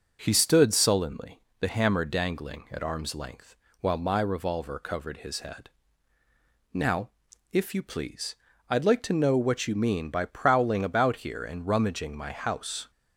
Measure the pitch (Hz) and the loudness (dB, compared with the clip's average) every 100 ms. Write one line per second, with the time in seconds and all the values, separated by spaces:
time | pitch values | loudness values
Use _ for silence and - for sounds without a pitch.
0 | _ _ - 107 - 165 127 - - 98 | _ _ 0 2 6 8 8 6 4 4
1 | 80 67 - - _ _ - 113 110 92 | 0 -8 -14 -18 _ _ -4 2 2 2
2 | 80 87 90 80 71 - - - 80 80 | 0 0 -2 -4 -10 -12 -12 -8 -6 -4
3 | 73 76 65 - - _ _ _ 92 85 | -6 -8 -10 -14 -20 _ _ _ -2 0
4 | 90 101 104 90 90 85 71 69 - 85 | 0 0 0 -2 -2 -4 -6 -10 -8 -8
5 | 76 71 - - 67 - - _ _ _ | -8 -12 -10 -10 -10 -16 -18 _ _ _
6 | _ _ _ _ _ _ _ 180 143 90 | _ _ _ _ _ _ _ -2 0 -2
7 | 113 _ _ - _ 190 190 190 - - | -4 _ _ -20 _ -2 -2 -6 -6 -8
8 | 71 - - - _ _ _ 123 170 247 | -8 -8 -12 -12 _ _ _ 2 4 2
9 | - 170 143 131 120 120 - 101 117 92 | 0 2 4 4 2 -2 -2 0 0 0
10 | 80 87 90 - 139 127 120 104 95 110 | -2 -4 -4 0 4 4 4 0 0 2
11 | 131 117 - 60 58 87 87 107 107 82 | 2 0 -8 -8 -8 -8 0 2 2 0
12 | 78 73 71 - 120 90 - - - _ | -8 -8 -10 -6 -4 -4 -8 -10 -12 _
13 | _ | _